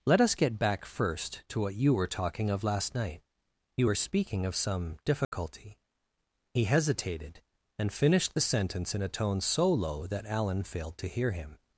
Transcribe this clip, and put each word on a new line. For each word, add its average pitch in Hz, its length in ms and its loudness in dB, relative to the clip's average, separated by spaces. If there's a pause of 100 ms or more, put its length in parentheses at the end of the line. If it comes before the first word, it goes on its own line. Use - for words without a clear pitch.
Let 165 160 6
us 233 140 4
get 120 240 0
back 104 260 0
first - 640 -4
to 113 120 -2
what 98 140 -2
you 135 180 4
were 92 140 2
talking 98 420 -2
of 101 140 0
last 104 320 -2
night. 95 260 -4 (560)
You 127 80 4
were 104 140 4
speaking 104 480 0
of 92 100 -2
some 90 480 -2
difficulty" - 720 -4 (800)
He 120 100 4
hesitated, 98 760 0 (360)
and 107 140 0
finished 165 420 4
the - 60 0
sentence 95 560 0
in 101 60 -2
a 95 80 -2
tone 101 320 0
so 175 280 2
low 82 380 0
that 98 180 -4
Allan 104 380 0
failed 82 360 -6
to 92 100 -6
hear 120 240 -2
him. 78 260 -8 (180)